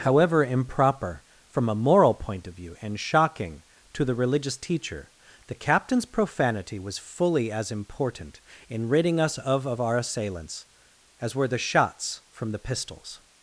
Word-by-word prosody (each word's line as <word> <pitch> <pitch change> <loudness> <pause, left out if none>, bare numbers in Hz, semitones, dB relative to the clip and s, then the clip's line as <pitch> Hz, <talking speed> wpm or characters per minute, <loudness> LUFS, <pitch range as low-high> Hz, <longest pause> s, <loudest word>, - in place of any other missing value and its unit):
However 155 +4 +6
improper 130 - 0 0.2
from 115 - 0
a 110 - -1
moral 150 - +7
point 100 -3 -9
of 90 - -14
view 85 -1 -15
and 105 -1 -7
shocking 155 - +1 0.3
to 150 - 0
the 130 -2 0
religious 135 +2 0
teacher 170 +3 -6 0.4
the - - -9
captain's 250 -3 +2
profanity 120 - -1
was 95 +1 -8
fully 160 -11 0
as 110 +1 -4
important 105 - -6 0.3
in 115 0 -5
ridding 165 +5 +3
us 155 -4 +1
of 135 +1 0
of 125 -1 -3
our 120 0 +1
assailants 105 -9 -5 0.5
as 120 +1 -5
were 135 -1 +1
the 125 -1 -2
shots - - +1
from 110 -3 -7
the 105 - -7
pistols. - - -7
125 Hz, 155 wpm, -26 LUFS, 105-145 Hz, 0.5 s, moral